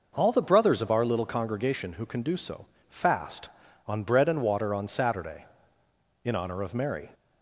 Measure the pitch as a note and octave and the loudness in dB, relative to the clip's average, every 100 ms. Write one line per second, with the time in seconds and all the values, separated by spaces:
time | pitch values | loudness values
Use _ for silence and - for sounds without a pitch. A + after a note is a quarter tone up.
0 | _ - G3 B3 D#3 G3 A3 A2+ A2 A2+ | _ 0 2 2 6 6 6 2 2 2
1 | A#2+ A#2 A2+ A#2+ A2+ G#2 B2+ C3+ F2+ E2+ | 4 0 0 -2 -2 -2 -2 -2 -6 -8
2 | A#2 B2 B2 F3+ - - - _ _ - | -6 -4 -2 -4 -6 -12 -14 _ _ -2
3 | - A2 D#2 - - - - _ - G#2+ | 0 0 -4 -14 -16 -20 -20 _ -6 -6
4 | G#2 B2 D3 D#3+ A2+ G2+ G#2+ G2+ G2+ - | 2 4 4 2 0 0 -2 -4 -4 -2
5 | B2 G2+ D#2+ D2+ - _ _ _ _ _ | -2 -2 -8 -14 -18 _ _ _ _ _
6 | _ _ A#2+ G#2+ F2+ F#2 F#2+ A#2+ C#3 E2+ | _ _ -4 -4 -4 -6 -6 -4 -4 -6
7 | C#2+ _ _ _ | -10 _ _ _